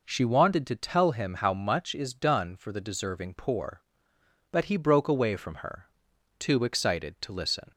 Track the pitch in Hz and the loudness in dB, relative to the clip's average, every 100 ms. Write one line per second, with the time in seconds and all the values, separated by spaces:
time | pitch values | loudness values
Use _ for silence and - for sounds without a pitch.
0 | - - 120 127 185 175 127 123 - 180 | -6 0 4 6 6 4 -2 -6 0 2
1 | 180 110 95 90 101 95 101 139 - - | 2 2 -6 0 0 0 0 -2 -2 -8
2 | 135 123 151 131 87 92 - 101 104 95 | -8 -2 2 2 -2 -10 -8 -8 -6 -6
3 | 98 92 92 - - 110 65 - _ _ | -6 -6 -8 -6 -4 -2 -4 -12 _ _
4 | _ _ _ _ _ 170 - 202 151 147 | _ _ _ _ _ -2 0 0 4 4
5 | 147 139 113 95 - 78 - - - _ | 4 0 0 -2 -8 -10 -10 -12 -20 _
6 | _ _ _ _ - 135 120 - 113 85 | _ _ _ _ 0 2 2 0 0 0
7 | 76 - - 92 85 - - | -4 -10 -10 -6 -4 -4 -6